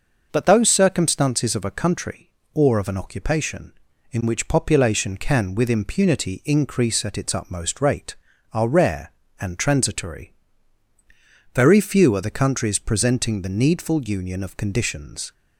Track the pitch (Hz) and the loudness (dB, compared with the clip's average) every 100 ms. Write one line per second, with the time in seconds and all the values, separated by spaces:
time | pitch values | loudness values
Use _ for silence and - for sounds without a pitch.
0 | _ _ _ 151 156 214 226 - 190 - | _ _ _ -2 4 6 6 4 2 4
1 | 160 - 139 117 117 107 95 - 175 175 | 0 2 0 0 -2 -4 -6 -2 -2 -2
2 | - - _ _ _ 151 143 107 98 95 | -6 -12 _ _ _ 2 4 4 0 -6
3 | - - - 156 - - - _ _ _ | -8 -6 -2 -2 -4 -10 -16 _ _ _
4 | _ 117 113 117 - 160 - 151 120 104 | _ -2 -2 -2 0 -2 2 2 2 0
5 | 107 95 - 135 95 95 123 113 95 - | -6 -6 0 0 0 -2 0 0 -2 0
6 | 196 139 95 92 - 147 139 - 117 - | 2 2 -4 -8 -2 0 0 -2 -2 -2
7 | 107 104 - 98 - 90 92 - 143 95 | -4 -8 -6 -8 -8 -8 -8 -2 -2 -2
8 | - - _ _ _ 113 117 160 139 73 | -8 -20 _ _ _ -2 2 2 2 -2
9 | - _ _ _ 98 85 - 139 117 - | -12 _ _ _ -8 -4 0 2 0 -4
10 | 92 71 - _ _ _ _ _ _ _ | -10 -12 -16 _ _ _ _ _ _ _
11 | _ _ _ _ _ - 131 208 - 196 | _ _ _ _ _ 2 6 6 4 4
12 | 165 98 101 - 135 127 110 98 - 117 | 4 4 -4 0 0 0 -2 -2 -2 0
13 | 123 123 - 107 92 98 139 170 - 160 | 2 0 -2 -4 -4 0 2 2 0 -2
14 | 110 98 92 92 95 - 104 98 110 78 | -2 -4 -4 -6 -8 -6 -4 -2 -4 -8
15 | 71 - - _ _ | -14 -14 -14 _ _